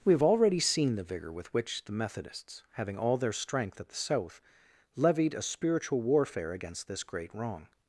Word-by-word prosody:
We 190 Hz, -, +8 dB
have 155 Hz, -3 st, +4 dB
already 210 Hz, 0 st, +6 dB
seen 145 Hz, -7 st, +4 dB
the 95 Hz, -, -5 dB
vigor 90 Hz, -2 st, -8 dB
with 85 Hz, +1 st, -12 dB
which 115 Hz, -1 st, -2 dB
the 105 Hz, -, -12 dB
Methodists, 110 Hz, 0 st, -7 dB
having 100 Hz, -3 st, -6 dB
all 120 Hz, +4 st, +2 dB
their 125 Hz, -4 st, 0 dB
strength 115 Hz, -2 st, -3 dB
at -, -, -12 dB
the -, -, -17 dB
South, -, -, -2 dB, 0.6 s
levied 160 Hz, +2 st, +4 dB
a -, -, -6 dB
spiritual 160 Hz, -6 st, 0 dB
warfare 140 Hz, -1 st, +2 dB
against 90 Hz, -2 st, -8 dB
this 100 Hz, -1 st, -5 dB
great 85 Hz, +2 st, -9 dB
wrong. 110 Hz, -8 st, -7 dB
120 Hz, 190 wpm, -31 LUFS, 100-155 Hz, 0.6 s, We